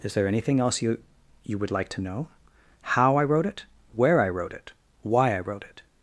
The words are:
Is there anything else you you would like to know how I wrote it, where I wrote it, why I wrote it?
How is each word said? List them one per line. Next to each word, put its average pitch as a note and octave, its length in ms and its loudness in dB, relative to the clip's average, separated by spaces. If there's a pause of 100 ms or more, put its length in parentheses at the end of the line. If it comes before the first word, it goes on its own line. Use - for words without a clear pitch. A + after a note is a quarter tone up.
Is G#2+ 120 -8
there G2+ 120 2
anything A2+ 320 2
else B2 220 0
you A2+ 160 0 (460)
you G#2 140 -6
would G2 140 -4
like F#2+ 180 -2
to - 120 -8
know F#2+ 280 -6 (520)
how C3 360 2
I D3 60 2
wrote D3+ 220 2
it, - 200 -8 (300)
where C3+ 260 4
I G2+ 80 2
wrote F2+ 240 -4
it, - 200 -18 (300)
why A#2 340 2
I F#2 40 -4
wrote G2+ 240 -8
it? - 180 -20 (200)